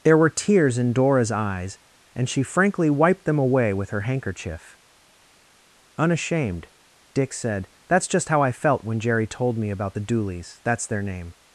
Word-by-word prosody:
There 160 +1 +8
were 160 0 +6
tears 150 - +3
in 120 -1 +1
Dora's 130 -3 +3
eyes, 100 -3 -4 0.4
and 125 +1 -2
she 135 +3 -1
frankly 180 +3 +2
wiped 170 +6 +3
them 155 -2 +1
away 130 -5 +3
with 100 +1 -5
her 105 - -3
handkerchief. 100 -8 -7 1.2
Unashamed, 155 - -1 0.4
Dick 135 -1 -1
said, 105 -5 -5 0.2
"That's 180 +1 +4
just 185 -3 0
how 155 -2 +3
I 135 -3 +3
felt 135 -4 0
when 110 +1 -3
Jerry 115 -1 +1
told 125 +2 -3
me 105 -2 -3
about 100 -1 -6
the 105 - -5
Dooleys. 100 -6 -5
That's 120 0 -1
their 110 -4 -4
name. 90 -3 -9
120 Hz, 170 wpm, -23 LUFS, 105-150 Hz, 1.2 s, There